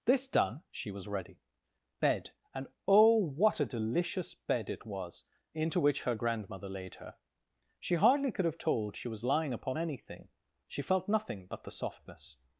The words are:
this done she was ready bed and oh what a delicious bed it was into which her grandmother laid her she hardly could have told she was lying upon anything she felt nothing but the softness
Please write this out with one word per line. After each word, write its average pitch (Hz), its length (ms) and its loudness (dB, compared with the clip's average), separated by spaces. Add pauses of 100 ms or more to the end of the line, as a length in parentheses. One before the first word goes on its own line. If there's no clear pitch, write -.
this 254 220 4
done 113 440 0
she - 200 -6
was 95 160 -6
ready 95 320 -4 (600)
bed 131 320 0 (220)
and 135 140 -6 (200)
oh 220 280 8
what 175 460 2
a 143 60 4
delicious 123 680 -2
bed 120 360 -2
it 98 160 -6
was 95 380 -6 (300)
into 156 260 0
which 143 220 2
her 123 120 0
grandmother 104 540 -4
laid 95 280 -6
her 95 200 -12 (640)
she - 160 0
hardly 262 360 4
could 185 120 -2
have 165 140 0
told 110 380 0
she - 120 -6
was 110 160 -4
lying 143 280 0
upon 131 260 -2
anything 143 520 -6 (400)
she - 140 -6
felt 185 260 0
nothing 113 380 -2
but - 180 -8
the 101 60 -6
softness - 680 -6 (240)